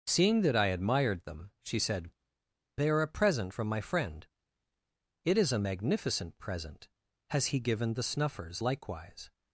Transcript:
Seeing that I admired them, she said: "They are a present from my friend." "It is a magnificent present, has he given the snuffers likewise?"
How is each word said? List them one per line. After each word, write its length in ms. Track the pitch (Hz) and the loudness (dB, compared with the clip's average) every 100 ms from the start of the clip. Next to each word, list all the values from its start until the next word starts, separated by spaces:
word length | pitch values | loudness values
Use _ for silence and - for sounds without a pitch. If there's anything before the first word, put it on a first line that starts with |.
Seeing 360 | - - 190 226 | 0 4 4 6
that 140 | 175 | 4
I 120 | 113 101 | 4 4
admired 580 | 90 98 135 131 92 | 2 2 2 2 0
them, 260 | 82 78 90 _ | -6 -12 -14 _
she 180 | - 113 | -4 -2
said: 320 | - 98 85 _ _ _ _ _ _ - | -2 -4 -6 _ _ _ _ _ _ -2
"They 140 | 147 | 0
are 120 | 156 | 2
a 60 | 156 | 0
present 440 | - 208 135 92 | 2 2 2 -2
from 180 | - 107 | -2 -2
my 140 | 107 | -2
friend." 460 | - 175 107 78 - _ _ _ _ _ _ _ _ _ | -2 -2 -2 -8 -16 _ _ _ _ _ _ _ _ _
"It 140 | 160 202 | 0 2
is 120 | 160 | 2
a 140 | 117 | 2
magnificent 720 | 98 95 110 - 131 - 85 - | 0 0 0 0 0 -4 -6 -10
present, 500 | - 90 78 71 - _ _ _ _ | -6 -6 -6 -14 -20 _ _ _ _
has 160 | 147 - | -2 0
he 120 | 139 | 0
given 360 | 120 110 117 | 0 0 0
the 80 | 113 | -2
snuffers 580 | - - 147 - 85 90 | -4 -2 -2 -4 -10 -4
likewise?" 720 | 117 139 - 85 82 - - _ _ | -2 -2 -6 -8 -10 -18 -20 _ _